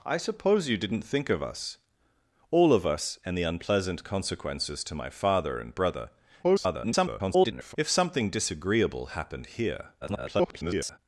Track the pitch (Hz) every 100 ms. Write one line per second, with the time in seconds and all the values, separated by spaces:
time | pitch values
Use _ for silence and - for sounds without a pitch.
0 | - 160 - 214 190 208 147 107 101 110
1 | - 139 143 87 64 - - - _ _
2 | _ _ _ _ _ 170 175 113 82 76
3 | - - 92 90 82 85 - 101 92 87
4 | - 98 - 87 76 71 - 71 - 76
5 | 65 - 98 95 73 62 58 - 92 69
6 | 55 _ _ - 175 196 - - - 185
7 | 185 - 95 180 185 64 - - 151 -
8 | 160 143 104 110 - 78 87 113 95 62
9 | 64 82 - 67 62 - 110 62 - _
10 | - 101 - 202 180 - 82 92 - -